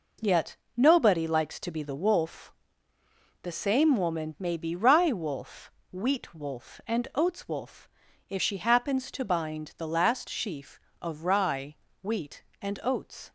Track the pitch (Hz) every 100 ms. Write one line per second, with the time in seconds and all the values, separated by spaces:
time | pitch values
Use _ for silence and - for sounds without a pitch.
0 | _ _ 214 175 - - _ - 277 339
1 | 240 170 160 160 151 - - 156 143 139
2 | 196 202 160 - - _ _ _ _ _
3 | _ _ _ _ 180 - 202 233 311 233
4 | 170 165 156 156 180 165 165 175 226 311
5 | 349 196 156 131 - - - _ _ 180
6 | 233 277 - 160 143 123 - - - 233
7 | 233 - 349 - - 147 120 - - _
8 | _ _ _ 196 - 196 208 240 262 262
9 | - - 220 170 156 156 151 - 160 165
10 | 185 254 - - 220 143 139 - _ _
11 | 170 151 170 202 185 135 139 - _ _
12 | 190 226 147 - _ _ 202 202 240 247
13 | - - -